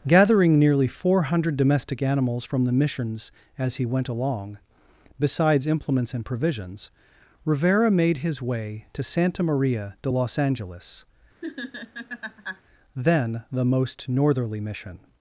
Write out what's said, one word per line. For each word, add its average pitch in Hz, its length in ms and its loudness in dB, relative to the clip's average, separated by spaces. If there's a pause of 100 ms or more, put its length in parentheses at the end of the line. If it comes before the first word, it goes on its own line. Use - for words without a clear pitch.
Gathering 180 500 6
nearly 147 300 4
four 185 360 2
hundred 156 340 0
domestic 139 440 2
animals 131 420 0
from 127 220 -2
the 123 80 2
missions 123 640 -2 (240)
as 131 180 -2
he 127 100 -2
went 127 220 -2
along, 113 500 -4 (640)
besides 151 480 2
implements 139 460 0
and 117 100 -4
provisions, 110 640 -6 (540)
Rivera 180 480 2
made 170 280 2
his 151 220 -4
way 110 520 -6
to - 100 -6
Santa 175 400 0
Maria 131 600 0
de 135 80 -2
los 127 280 -2
Angeles, 117 680 -4 (1900)
then 123 560 0
the 127 140 -2
most 131 460 -2
northerly 127 500 0
mission. 101 420 -10 (180)